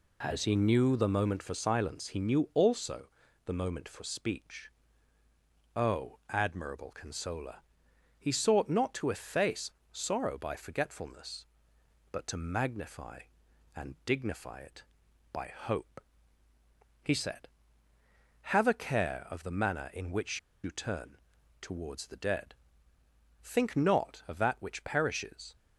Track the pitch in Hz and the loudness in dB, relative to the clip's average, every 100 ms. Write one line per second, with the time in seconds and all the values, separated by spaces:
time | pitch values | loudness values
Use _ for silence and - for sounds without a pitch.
0 | _ _ 71 85 - 101 104 120 131 127 | _ _ -4 0 2 6 6 6 6 4
1 | 104 98 104 98 - 92 110 117 98 73 | 4 4 4 0 -4 -2 2 2 2 -4
2 | - 98 101 139 - 147 208 240 - 62 | -6 -2 2 2 2 4 4 4 -6 -8
3 | 67 _ _ _ - 90 90 85 - - | -10 _ _ _ -4 -2 0 -2 -8 -12
4 | - - 117 92 - - - _ _ _ | -10 -4 -4 -4 -8 -16 -18 _ _ _
5 | _ _ _ _ _ _ _ - 117 87 | _ _ _ _ _ _ _ 0 2 2
6 | 64 - - 104 104 87 73 69 69 - | -4 -14 -4 0 0 -2 -8 -8 -12 -14
7 | 73 - 90 82 67 - _ _ _ _ | -12 -8 -6 -6 -8 -14 _ _ _ _
8 | _ _ 147 139 - 208 - 180 262 - | _ _ -2 2 4 4 4 2 2 0
9 | 143 101 - 165 196 - - _ _ - | -2 -2 -2 0 2 0 -10 _ _ -8
10 | - 220 254 69 78 73 - 80 151 - | -2 0 0 -4 -6 -6 -6 -4 -4 -6
11 | 76 65 - - - _ _ _ _ _ | -10 -10 -14 -14 -18 _ _ _ _ _
12 | _ 85 - 90 85 98 127 110 - - | _ -6 -4 -6 -2 0 -2 -4 -10 -10
13 | 62 58 - _ _ _ _ - 69 67 | -12 -14 -20 _ _ _ _ -10 -10 -8
14 | - 135 120 - - 62 73 - - _ | 0 0 0 -6 -10 -14 -16 -20 -20 _
15 | _ _ _ - 65 - - 104 - - | _ _ _ -8 -8 -8 -2 -2 -2 -20
16 | _ _ _ _ _ _ _ _ _ _ | _ _ _ _ _ _ _ _ _ _
17 | - 139 - - - _ _ _ _ _ | 0 0 0 -8 -16 _ _ _ _ _
18 | _ _ _ _ - 196 226 220 - 123 | _ _ _ _ 2 4 6 2 2 2
19 | 82 65 - 87 90 90 107 82 69 90 | 2 -2 -8 -8 -4 0 2 0 -6 -8
20 | 90 95 - - _ _ 90 - - 85 | -2 -2 -2 -8 _ _ -8 -6 -4 -4
21 | 60 - _ _ _ _ - 90 78 69 | -6 -18 _ _ _ _ -10 -6 -6 -8
22 | - - 101 82 - - _ _ _ _ | -12 -4 0 0 -2 -20 _ _ _ _
23 | _ _ _ _ - - 247 143 165 196 | _ _ _ _ 0 2 2 4 6 6
24 | - - - 82 117 - 95 - - 147 | 2 -12 -12 2 2 2 -8 -8 -2 0
25 | 151 - - - - - _ | 0 -2 -8 -12 -18 -20 _